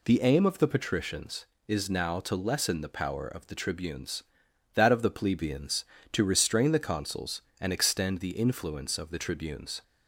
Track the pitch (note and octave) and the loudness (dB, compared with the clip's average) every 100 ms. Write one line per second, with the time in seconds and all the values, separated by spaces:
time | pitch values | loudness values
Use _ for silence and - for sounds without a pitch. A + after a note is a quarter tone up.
0 | - B2+ B2+ D3+ G3 - D3 C3+ - F2+ | 6 6 8 6 4 4 2 2 -2 -4
1 | - D#2 - - - _ - G#2 F#2+ F#2 | -4 -8 -10 -14 -14 _ -2 -2 0 0
2 | E2+ F2 - F#2+ G2+ C#3 - E2+ D2+ - | 0 -2 -2 -2 -2 -2 0 -2 -4 -4
3 | C#2+ C#2 D2 E2+ - - - F2+ F2 C2+ | -4 -4 -8 -12 -12 -6 -6 -4 -6 -6
4 | - - _ _ _ _ _ - A2+ A#2+ | -8 -10 _ _ _ _ _ 4 6 6
5 | A2+ - G2+ F2+ D#2 C#2 C#2+ - - - | 2 0 -2 0 -4 -6 -6 -6 -6 -20
6 | - - G2 F#2 - A2+ C#3+ D#3 - D#2 | -6 0 2 4 4 4 4 2 0 -6
7 | - - - - _ _ F#2 F2+ - - | -4 -8 -8 -10 _ _ -4 2 2 2
8 | F#2+ F#2 F#2 - A#2+ A#2+ E2+ D2 C2+ - | 0 -2 -4 0 0 0 -6 -6 -6 -8
9 | D#2+ E2 - E2 D#2 C#2+ - - _ _ | -6 -6 -4 -4 -4 -8 -8 -12 _ _